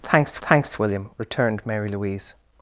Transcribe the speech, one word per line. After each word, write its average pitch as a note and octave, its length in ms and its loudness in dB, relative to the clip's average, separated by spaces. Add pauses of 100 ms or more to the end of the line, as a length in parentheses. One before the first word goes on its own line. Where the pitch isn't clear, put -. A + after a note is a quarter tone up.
"Thanks - 380 2
thanks, - 380 2
William," G2+ 400 0
returned A2+ 480 0
Mary G#2+ 220 -2
Louise. G2+ 460 -4 (280)